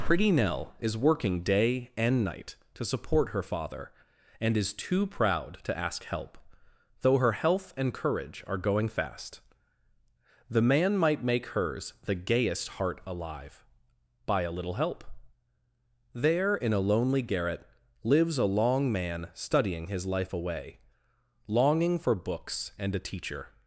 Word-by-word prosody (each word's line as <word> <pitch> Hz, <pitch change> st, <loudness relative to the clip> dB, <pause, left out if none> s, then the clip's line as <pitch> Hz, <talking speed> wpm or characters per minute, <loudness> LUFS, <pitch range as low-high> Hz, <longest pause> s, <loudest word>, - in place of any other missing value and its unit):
Pretty 200 Hz, +5 st, +4 dB
Nell 155 Hz, -, +1 dB
is 110 Hz, -1 st, -1 dB
working 120 Hz, -, +3 dB
day 115 Hz, +7 st, +2 dB
and 115 Hz, 0 st, +3 dB
night, -, -, -8 dB, 0.2 s
to -, -, -7 dB
support -, -, +1 dB
her -, -, -2 dB
father, -, -, -7 dB, 0.5 s
and 115 Hz, 0 st, +2 dB
is 100 Hz, -1 st, 0 dB
too 185 Hz, -, 0 dB
proud 110 Hz, -, -1 dB
to -, -, -3 dB
ask -, -, -3 dB
help, -, -, -7 dB, 0.6 s
though 130 Hz, +1 st, +5 dB
her 120 Hz, -2 st, +5 dB
health 180 Hz, -, +1 dB
and 130 Hz, -2 st, 0 dB
courage -, -, -3 dB
are 100 Hz, -, -3 dB
going 105 Hz, +3 st, +1 dB
fast. 80 Hz, -, -6 dB, 1.1 s
The 115 Hz, -1 st, +3 dB
man 155 Hz, -, +4 dB
might 155 Hz, -6 st, +3 dB
make 120 Hz, 0 st, 0 dB
hers -, -, -2 dB
the 100 Hz, -, -1 dB
gayest 115 Hz, +7 st, 0 dB
heart -, -, -2 dB
alive, 80 Hz, -6 st, -9 dB, 0.6 s
by 100 Hz, -3 st, +2 dB
a 85 Hz, -1 st, -3 dB
little 90 Hz, +1 st, -5 dB
help. -, -, -2 dB, 1.1 s
There 170 Hz, +10 st, +2 dB
in 120 Hz, -, -1 dB
a 100 Hz, -, +3 dB
lonely 120 Hz, +7 st, +3 dB
garret 85 Hz, -7 st, -3 dB, 0.3 s
lives 150 Hz, +5 st, +4 dB
a 120 Hz, -, +4 dB
long 120 Hz, +6 st, +2 dB
man 85 Hz, -4 st, -3 dB
studying 85 Hz, -3 st, 0 dB
his 95 Hz, -1 st, -4 dB
life 95 Hz, 0 st, -2 dB
away, 85 Hz, -1 st, -5 dB, 0.7 s
longing 150 Hz, +10 st, +3 dB
for 160 Hz, -8 st, +2 dB
books 85 Hz, -2 st, -5 dB
and 100 Hz, -1 st, -3 dB
a -, -, 0 dB
teacher. -, -, -7 dB
115 Hz, 145 wpm, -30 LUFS, 95-135 Hz, 1.1 s, though